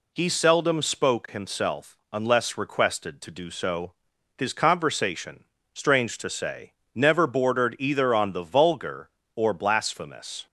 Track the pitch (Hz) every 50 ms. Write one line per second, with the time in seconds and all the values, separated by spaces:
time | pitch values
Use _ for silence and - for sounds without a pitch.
0 | _ _ _ - 170 180 - - - 160 165 170 160 165 165 160 143 - - _
1 | 151 139 120 113 - - - 104 98 90 - - 104 87 76 73 - - - _
2 | _ _ - 107 110 117 120 117 - - - - 104 - - - 117 95 - -
3 | - 87 76 69 - - 80 92 90 85 - - - 95 87 85 87 87 _ _
4 | _ _ _ _ _ _ _ - 135 120 - - - 156 180 180 160 143 - -
5 | 117 98 82 - - 82 69 - _ _ _ _ _ _ _ - - 151 139 131
6 | 120 107 - - - 92 - - 87 76 67 64 - - _ _ _ _ _ 110
7 | 135 151 160 160 170 135 117 135 127 127 123 127 123 117 113 - 135 139 147 135
8 | 135 127 117 107 104 98 87 90 87 82 104 135 156 170 160 117 95 78 69 67
9 | 76 _ _ _ _ _ _ 117 110 110 98 78 101 101 107 110 - - - -
10 | 82 71 67 57 - - - - - _